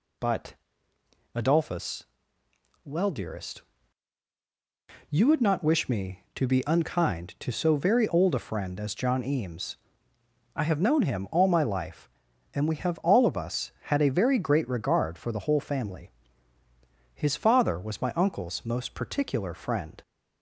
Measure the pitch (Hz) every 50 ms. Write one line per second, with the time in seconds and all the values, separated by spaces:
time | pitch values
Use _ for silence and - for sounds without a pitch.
0 | _ _ _ _ 113 117 117 - _ - - _ _ _ _ _ _ _ _ _
1 | _ _ _ _ _ _ _ 120 107 127 143 160 151 - 90 85 - - - -
2 | - _ _ _ _ _ _ _ _ _ _ _ _ _ _ _ _ 143 139 160
3 | 196 202 147 117 90 82 78 87 - - - - _ _ _ _ _ _ _ _
4 | _ _ _ _ _ _ _ _ _ _ _ _ _ _ _ _ _ _ - -
5 | - _ 143 151 220 269 311 277 240 202 196 - - 151 160 - - - 117 104
6 | 95 95 92 - _ _ _ - 135 120 131 131 - - 165 170 160 - - 175
7 | 170 127 87 82 87 - - _ - - - - - 160 156 143 143 185 220 247
8 | 233 - - 170 190 185 151 117 - - 113 107 95 92 92 92 104 107 - -
9 | - 123 127 131 107 127 143 131 101 90 82 85 - - - _ _ _ _ _
10 | _ _ _ _ _ _ _ _ _ _ _ - 151 156 156 147 175 233 302 311
11 | 202 139 110 95 98 - - 175 190 196 175 165 147 117 98 92 80 80 - -
12 | - _ _ _ _ _ _ _ _ _ _ 143 143 160 160 151 - 180 165 -
13 | - 165 196 247 262 170 117 95 80 82 - - - - _ _ - - 147 147
14 | 151 143 131 170 214 262 277 233 160 - 147 160 143 - 127 117 107 135 160 165
15 | 107 80 82 - - 120 107 104 - - 151 143 - - 143 135 120 101 92 80
16 | 90 - _ _ _ _ _ _ _ _ _ _ _ _ _ _ _ _ _ _
17 | _ _ _ - - 147 - - - 220 240 262 190 113 85 87 92 110 107 -
18 | 131 123 - 160 185 196 - - 87 85 - - - 113 117 127 - - - -
19 | 123 - - - 269 - - 117 98 90 80 - - - 120 101 82 78 - -
20 | - _ _ _ _ _ _ _